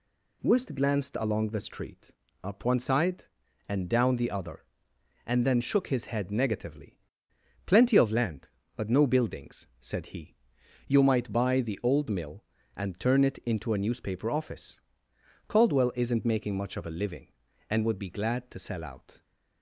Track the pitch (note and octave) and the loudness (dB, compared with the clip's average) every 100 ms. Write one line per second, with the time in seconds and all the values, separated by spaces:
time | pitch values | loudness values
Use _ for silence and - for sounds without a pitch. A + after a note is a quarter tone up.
0 | _ _ _ _ C3+ - - C3 C#3 C#3+ | _ _ _ _ 2 2 0 0 2 2
1 | C#3 - A2 G#2+ G#2+ G#2+ - - D2 - | -2 -4 0 0 0 -2 -6 -8 -10 -10
2 | - _ _ _ F#2+ - B2 B2 - C#3 | -20 _ _ _ -10 -4 0 0 2 2
3 | F3+ F#3 - _ _ _ - G2+ F2+ A#2 | 0 -4 -16 _ _ _ -4 -4 0 2
4 | B2+ B2 A#2+ G2 E2 D2+ _ _ _ _ | 2 2 -2 -4 -6 -12 _ _ _ _
5 | _ _ - B2 B2 B2 - G3 - B2+ | _ _ -2 0 2 0 0 -2 0 -4
6 | - A2 G2 G#2 C3 G#2 F2+ D2+ - _ | -2 -6 -2 -2 -2 -2 -6 -14 -20 _
7 | _ _ _ _ _ _ - G3+ B3 G3 | _ _ _ _ _ _ 4 4 6 6
8 | A2 A2 G#2+ D2 - _ _ - G#2+ C3 | 4 0 -2 -6 -18 _ _ -8 0 2
9 | C#3 B2+ A2+ D2+ C#2+ - - _ - F#2+ | 4 2 0 -6 -12 -16 -16 _ -6 -6
10 | - F2+ D#2 _ _ _ _ - - C#3 | -6 -12 -12 _ _ _ _ -20 2 4
11 | C3+ B2+ A#2+ A2 B2+ C3 A#2+ G2 A#2+ C#3+ | 6 4 0 0 2 0 -2 -2 0 0
12 | C3+ F#2+ D2 F#2 _ _ _ - G2+ F2+ | 0 -4 -4 -10 _ _ _ -6 -6 -2
13 | B2+ C3+ C3+ - - A2 A#2 G#2 G2+ A#2+ | 2 4 2 0 -4 -2 0 0 0 -2
14 | - F2+ A2 C#3+ - D#2+ - - _ _ | -6 -4 -4 -4 -6 -10 -10 -12 _ _
15 | _ _ _ _ _ G#3+ A#3 C#3 B2 B2 | _ _ _ _ _ 2 4 4 2 0
16 | A#2+ A#2 A2+ A2 G#2+ G2 G2 - E2 E2 | 0 2 2 0 0 -2 -4 -6 -6 -2
17 | G2+ D#2 D2+ _ _ _ _ A2 A2 G2 | -4 -4 -14 _ _ _ _ 0 0 -2
18 | F#2+ G2+ A2 B2 - F#2+ - F2+ D#2 C2 | -6 -4 -2 -2 -6 -10 -6 -6 -8 -12
19 | - - _ _ _ _ | -20 -20 _ _ _ _